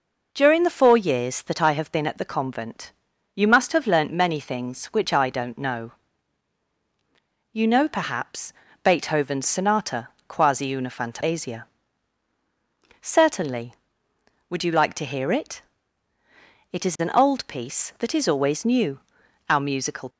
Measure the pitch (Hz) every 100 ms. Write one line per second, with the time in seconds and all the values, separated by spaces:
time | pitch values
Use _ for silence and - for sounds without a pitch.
0 | _ _ _ - 285 320 349 - 254 233
1 | 180 127 123 - - 160 160 147 160 160
2 | 151 - 190 156 131 123 113 - - _
3 | _ _ _ - 208 247 - 320 240 165
4 | 151 170 180 156 - 127 123 127 - -
5 | - 147 131 127 123 120 139 120 117 _
6 | _ _ _ _ _ _ _ _ _ _
7 | _ _ _ _ _ 220 220 247 302 196
8 | 160 123 - - - _ _ _ 190 175
9 | - 156 139 135 - - 196 214 - 123
10 | 117 _ _ - 151 127 139 135 127 -
11 | 117 - 160 165 - 113 - _ _ _
12 | _ _ _ _ _ _ _ _ _ _
13 | - - 320 - 151 123 120 _ _ _
14 | _ _ _ _ _ 175 175 160 151 -
15 | 143 139 135 254 - - _ _ _ _
16 | _ _ _ _ _ _ _ 180 185 -
17 | 165 - 277 269 - 131 120 - - _
18 | 233 311 247 139 139 151 226 247 175 135
19 | _ _ _ _ - 151 143 135 127 -
20 | 135